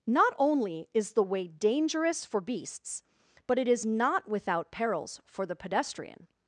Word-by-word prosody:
Not 390 - +6
only 230 - +2
is 220 -2 0
the 220 - +5
way 190 -1 -3
dangerous 315 - +1
for 210 - -2
beasts, 245 +6 -7 0.4
but 250 0 +3
it 260 - 0
is 240 -2 +3
not 240 - +2
without 190 -5 -2
perils 230 -2 -3
for 195 - -5
the 180 -1 -6
pedestrian. 210 +11 -4
225 Hz, 155 wpm, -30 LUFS, 195-275 Hz, 0.4 s, Not